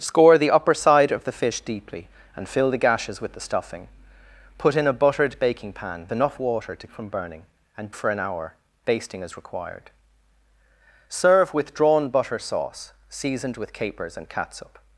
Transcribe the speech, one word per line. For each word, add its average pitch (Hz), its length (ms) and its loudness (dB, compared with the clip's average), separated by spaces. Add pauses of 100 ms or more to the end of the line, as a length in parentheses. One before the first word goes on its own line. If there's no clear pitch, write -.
Score 160 380 8
the 147 100 2
upper 156 240 4
side 147 380 6
of 113 140 -4
the 131 60 -4
fish 120 300 -4
deeply 101 460 -10 (280)
and 95 140 -10
fill 135 220 2
the 113 80 -2
gashes 117 420 0
with 110 120 -8
the - 60 -18
stuffing. 90 480 -6 (720)
Put 143 180 2
in 147 120 2
a 135 60 2
buttered 139 440 2
baking 117 360 -2
pan 87 380 -12
enough 131 260 -2
water 117 380 -4
to - 140 -18
from 107 200 -14
burning, 87 320 -10 (340)
and 104 180 -12
for 110 160 -2
an 104 80 -2
hour, 90 360 -8 (320)
basting 110 360 -4
as 85 140 -12
required. 90 560 -14 (1160)
Serve 185 440 4
with 147 200 -2
Drawn 151 340 2
Butter 123 320 -2
Sauce, - 540 -8 (160)
seasoned 131 480 -6
with 107 160 -10
capers 95 420 -8
and 82 140 -14
catsup. - 500 -10 (180)